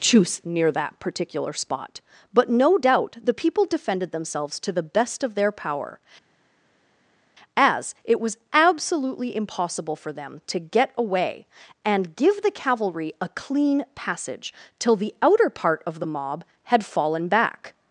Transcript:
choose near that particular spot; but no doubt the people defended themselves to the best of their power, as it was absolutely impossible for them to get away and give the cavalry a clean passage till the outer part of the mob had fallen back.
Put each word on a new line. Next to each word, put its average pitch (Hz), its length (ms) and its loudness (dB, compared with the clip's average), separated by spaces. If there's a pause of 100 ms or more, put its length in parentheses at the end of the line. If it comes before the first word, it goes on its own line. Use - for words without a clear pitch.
choose - 420 4
near 165 280 2
that 147 280 -6
particular 151 540 -6
spot; - 480 -8 (320)
but - 160 4
no 269 280 4
doubt 254 460 0
the 240 100 2
people 349 320 0
defended 185 460 -4
themselves 151 480 -6
to - 120 -4
the 175 120 -2
best 220 400 -2
of 226 120 -6
their 202 160 2
power, 147 480 -8 (1600)
as 220 380 2 (100)
it 226 160 2
was 226 160 -4 (160)
absolutely 302 840 2
impossible 175 640 -4
for 151 160 -12
them 139 340 -12
to - 120 -6
get 220 380 0
away 185 500 -2 (380)
and 190 300 0
give 403 280 2
the 403 80 2
cavalry 190 720 -2
a 175 80 -4
clean 285 560 0 (100)
passage - 580 -8 (260)
till 233 160 4
the 202 260 -4
outer 370 280 4
part 160 360 0
of 160 140 -8
the 165 80 -6
mob 147 380 -6 (200)
had 233 200 2
fallen 160 440 0
back. - 480 0 (140)